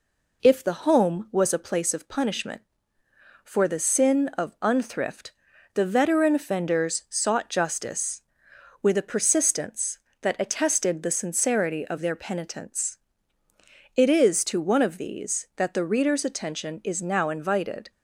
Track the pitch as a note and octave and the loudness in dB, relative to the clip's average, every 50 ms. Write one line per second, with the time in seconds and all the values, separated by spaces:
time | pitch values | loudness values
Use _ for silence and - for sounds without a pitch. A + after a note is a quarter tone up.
0 | _ _ _ _ _ _ _ _ - B3+ C4 - - F#3 E3+ - - D4 D#4+ C4 | _ _ _ _ _ _ _ _ 4 4 4 4 -2 -6 -6 -2 2 4 4 6
1 | G3 F3 E3+ F3+ A3 - - F#3+ F#3+ F3+ - E3 - - F#3 F3 E3 - - D#3+ | 4 4 0 -4 -8 -4 0 0 2 2 0 -4 -4 -4 -4 -2 -2 -2 -4 -6
2 | - _ - C#4 C4+ G#3+ F#3 - - - - - _ _ _ _ _ _ _ _ | -10 _ -4 -2 -2 -2 -2 -4 -8 -8 -12 -14 _ _ _ _ _ _ _ _
3 | _ _ _ _ - - - - _ - - G#3 F#3+ F3 E3+ D#3 - - - - | _ _ _ _ -20 -20 -20 -20 _ -4 0 0 2 2 0 -2 -2 0 2 4
4 | C4 C4 C4+ C#4 C#4 C4 - - E3+ - _ _ - G#3+ A#3+ C4 A#3+ - - - | 4 4 4 4 2 0 -2 -4 -4 -4 _ _ 0 2 2 0 -2 -2 -4 -4
5 | C3 - - - - - _ _ _ _ _ - - _ _ G#3 G3 F#3 G3 B3 | -4 -4 -6 -12 -18 -20 _ _ _ _ _ -20 -20 _ _ -2 0 2 2 2
6 | C#4 D#4+ E4 D#4 D#4 D#4 D4+ C#4+ - - G3 F#3 F3 D#3+ E3+ E3 D#3+ E3 - - | 4 4 4 4 4 4 2 0 0 -2 -2 -2 0 0 0 0 0 -2 -4 -6
7 | _ _ - - - G#3 G#3+ A#3+ - _ - F#3 E3+ E3 - - - A#2 - - | _ _ -6 -2 0 0 0 0 -2 _ 0 0 0 0 -2 -8 -8 -8 -6 -6
8 | - - - - _ _ _ _ _ _ - - - - - _ - G3+ F#3+ G3 | -6 -6 -8 -10 _ _ _ _ _ _ -20 -20 -20 -20 -14 _ 0 2 2 2
9 | F#3+ - - G#3 - - - D#4+ C#4+ - - D3+ D3 - _ - - - - _ | -2 -2 -4 -2 0 2 2 2 2 2 0 -2 -6 -6 _ -6 -6 -6 -8 _
10 | _ _ _ _ - G3 - - G3 - - - D#4 D#4 - - - F#3 E3+ D#3+ | _ _ _ _ -4 -4 -2 -2 -4 -4 -2 -2 0 0 0 0 0 0 -2 0
11 | D#3+ F3 E3+ - - F3 E3+ - - C4 A#3+ A3 F3+ D#3+ D#3+ D#3 D3 - E3+ D#3 | -2 -4 -4 -2 -4 -4 -2 0 0 2 2 2 0 0 -2 -6 -6 -6 -6 -4
12 | E3 E3+ E3 E3 - - F#3+ F3 E3 - - - - - _ - - - - _ | -2 -4 -4 -4 -6 -6 -6 -6 -6 -8 -12 -14 -14 -10 _ -6 -6 -6 -8 _
13 | _ _ _ _ _ _ _ _ _ _ _ _ _ _ - - - _ _ - | _ _ _ _ _ _ _ _ _ _ _ _ _ _ -20 -20 -20 _ _ 4
14 | B3+ B3+ D4+ E4 C#4 G3 E3 - - - - F3+ D#3 F3 A3+ C#4 B3+ F#3 D#3+ - | 6 6 6 6 6 6 4 2 -2 -2 -2 -2 0 2 4 4 4 2 0 -6
15 | - - - - - - - - - _ _ - F#3 F3+ _ F#3+ F3 E3 G#3 B3 | -10 -10 -8 -10 -6 -6 -6 -6 -6 _ _ -4 -4 -2 _ -2 0 0 0 2
16 | C#4 D4 D4 C#4+ - C4 C4+ - - D#3+ D3+ - - D#3 D#3+ - - G#3 E3+ E3 | 2 2 0 0 -2 -4 -6 -4 -8 -6 -6 -6 -8 -8 -10 -8 -6 -6 -6 -4
17 | F3 F3 G3 G3 E3 D#3 D#3 D#3 D3+ F#3 G3+ G3+ F3 - - - - - _ _ | -4 -2 0 0 0 0 -2 -4 -2 0 0 0 -2 -4 -8 -10 -12 -18 _ _